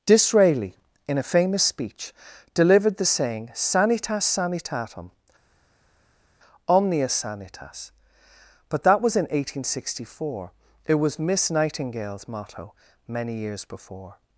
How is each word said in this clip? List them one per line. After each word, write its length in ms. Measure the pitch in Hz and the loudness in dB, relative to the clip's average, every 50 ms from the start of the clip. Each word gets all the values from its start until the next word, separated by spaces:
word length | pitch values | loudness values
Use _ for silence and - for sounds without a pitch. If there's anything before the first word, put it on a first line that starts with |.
| _ | _
Disraeli, 720 | - 214 220 - - - 214 196 175 151 123 104 92 - _ _ _ _ _ _ | 8 6 6 6 4 6 6 6 6 6 2 -4 -6 -10 _ _ _ _ _ _
in 120 | - 143 139 | -4 -2 -2
a 40 | 123 | -2
famous 380 | - - 175 180 185 196 190 | 2 2 2 2 2 0 0
speech 500 | - - - - - 104 - - - - _ _ - - - - _ _ _ | -2 -2 -2 -6 -10 -10 -10 -14 -16 -16 _ _ -20 -20 -20 -20 _ _ _
delivered 420 | - 165 175 190 202 202 214 196 | 2 6 6 6 6 6 2 -2
the 80 | - 190 | 0 -2
saying 460 | - - - 143 120 113 110 113 117 - | -2 0 0 -2 -4 -4 -8 -10 -12 -8
Sanitas 720 | - - - - 185 196 226 233 220 - - 214 208 - | -6 -4 0 2 2 2 2 0 -2 -2 -6 -4 -2 -2
sanitatum, 880 | - - 202 180 175 180 165 - - 151 123 117 - - 90 87 90 _ _ _ _ _ _ _ _ _ _ _ _ _ _ _ _ _ _ _ _ _ _ _ _ _ _ _ _ _ _ _ | -2 -2 -2 -2 -2 -4 -6 -6 -6 -6 -6 -6 -8 -12 -18 -18 -18 _ _ _ _ _ _ _ _ _ _ _ _ _ _ _ _ _ _ _ _ _ _ _ _ _ _ _ _ _ _ _
omnia 420 | - 175 190 202 190 175 151 135 123 | 2 4 4 4 2 0 0 0 -2
Sanitas, 840 | - - - 110 104 101 98 92 - - - 71 - - - - _ _ _ _ _ _ _ _ - - - - _ _ _ _ | -2 -4 -6 -6 -10 -10 -14 -16 -16 -18 -20 -18 -18 -18 -20 -20 _ _ _ _ _ _ _ _ -20 -20 -20 -20 _ _ _ _
but 120 | - 147 - | -6 4 6
that 180 | 185 196 202 226 | 6 6 6 4
was 120 | 233 - | 0 0
in 120 | 214 165 - | 0 -2 0
eighteen 340 | 147 147 139 - - 139 127 | -2 -4 -4 -4 -8 -8 -6
sixty 440 | - - 131 - - - - 117 | -6 -6 -6 -8 -10 -10 -10 -12
four; 440 | - - - 160 151 127 101 90 87 _ _ _ _ _ _ _ | -14 -10 -8 -8 -6 -6 -8 -10 -12 _ _ _ _ _ _ _
it 80 | - 156 | 0 0
was 260 | 151 151 151 - - | 2 2 0 -2 -2
Miss 320 | 156 170 190 190 - - | -2 -2 0 -2 -2 -2
Nightingale's 760 | 165 156 156 156 - - 139 127 117 117 104 104 101 98 - | 0 0 0 -2 -2 -6 -8 -6 -6 -8 -8 -8 -8 -10 -10
motto 480 | - 117 107 101 - - - 85 104 _ _ _ _ _ _ _ | -10 -10 -10 -10 -12 -14 -16 -16 -16 _ _ _ _ _ _ _
many 300 | - 117 120 120 117 113 | -10 -8 -6 -6 -6 -6
years 300 | 110 107 107 104 98 - | -6 -6 -6 -8 -8 -10
before. 500 | _ 95 95 - - 95 95 95 90 87 _ _ _ _ | _ -16 -16 -14 -16 -16 -16 -16 -18 -20 _ _ _ _